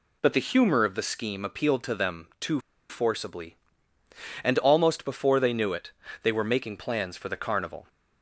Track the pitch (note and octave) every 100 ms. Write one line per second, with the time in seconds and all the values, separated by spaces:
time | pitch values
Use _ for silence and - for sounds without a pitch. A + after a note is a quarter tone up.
0 | _ _ D3 C3+ - C3 F#3+ C3+ G#2+ G2
1 | - - A2 G2 G2+ - D3 C3 - G2+
2 | F#2+ E2+ D#2+ _ - D3+ - _ _ -
3 | A#2 G#2+ G2+ F2 E2 _ _ _ _ _
4 | _ - - - - B2+ C#3 D#3 E3 -
5 | - B2 C3+ C3+ B2 A#2 G#2 F2 - _
6 | - - A#2+ A2 G#2+ B2 A2+ G2 - A2+
7 | F#2 - F#2 - - G2+ F2 D#2 - _
8 | _ _